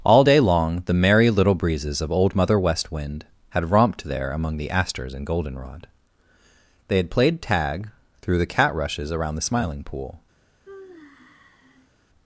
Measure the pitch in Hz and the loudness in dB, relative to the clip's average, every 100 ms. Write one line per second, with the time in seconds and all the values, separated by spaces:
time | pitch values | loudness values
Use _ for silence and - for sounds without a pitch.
0 | 101 117 139 147 104 85 82 87 90 90 | 6 6 8 6 4 2 2 -2 0 2
1 | 92 107 117 101 95 87 87 78 73 71 | 6 6 6 4 2 2 0 -2 -4 -6
2 | 76 85 95 98 90 107 90 80 - 78 | -2 2 2 2 2 2 2 -2 -6 -8
3 | 73 76 - _ _ 90 82 101 117 - | -8 -10 -12 _ _ -4 2 4 4 0
4 | 76 67 67 76 80 78 76 92 90 - | -6 -6 -4 -4 -4 -4 -4 -2 -4 -6
5 | 65 67 73 85 73 65 65 71 - _ | -10 -10 -4 -4 -4 -10 -14 -16 -20 _
6 | _ _ _ _ _ _ _ _ - 95 | _ _ _ _ _ _ _ _ -2 -2
7 | 87 - 135 170 - 90 73 80 104 _ | 0 0 0 0 -4 -2 -2 -6 -10 _
8 | _ _ - 87 85 - 143 78 73 - | _ _ -2 0 0 0 0 0 -6 -6
9 | 76 82 78 78 - 120 90 71 - 69 | -6 -4 -4 -6 -4 -4 -4 -8 -10 -10
10 | 65 - _ _ _ _ - 392 381 339 | -12 -14 _ _ _ _ -20 -20 -20 -20
11 | 285 277 - _ _ _ 262 _ _ _ | -20 _ -20 _ _ _ _ _ _ _
12 | _ _ | _ _